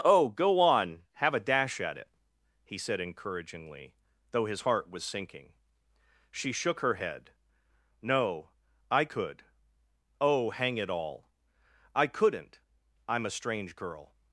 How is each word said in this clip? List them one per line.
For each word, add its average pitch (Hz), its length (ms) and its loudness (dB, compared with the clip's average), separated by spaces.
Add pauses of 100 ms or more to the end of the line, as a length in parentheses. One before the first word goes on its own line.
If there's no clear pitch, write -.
"Oh, 160 260 8
go 180 300 2
on, 104 440 4 (100)
have 147 200 0
a 127 60 0
dash 131 400 0
at 80 180 -4
it," - 120 -16 (560)
he 101 120 -12
said 101 220 -4
encouragingly, 82 960 -10 (360)
though 117 140 2
his 107 160 -4
heart 113 280 0
was 90 140 -10
sinking. 90 500 -10 (760)
She - 200 -6
shook - 280 -2
her 120 160 2
head. 82 360 -8 (720)
"No, 110 480 -2 (400)
I 139 160 4
could." 90 400 -6 (760)
"Oh, 139 300 2
hang 127 260 -2
it 101 120 -2
all!" 80 420 -6 (640)
"I 147 120 4
couldn't. 135 540 0 (460)
I'm 117 180 -2
a 101 60 -2
strange 104 440 -6
girl...." 80 400 -12 (180)